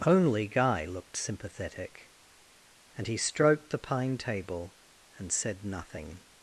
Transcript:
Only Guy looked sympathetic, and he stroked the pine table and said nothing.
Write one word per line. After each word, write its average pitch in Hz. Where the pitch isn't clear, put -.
Only 156
Guy 113
looked 90
sympathetic, -
and 113
he 110
stroked -
the 139
pine 131
table 92
and 92
said 101
nothing. 85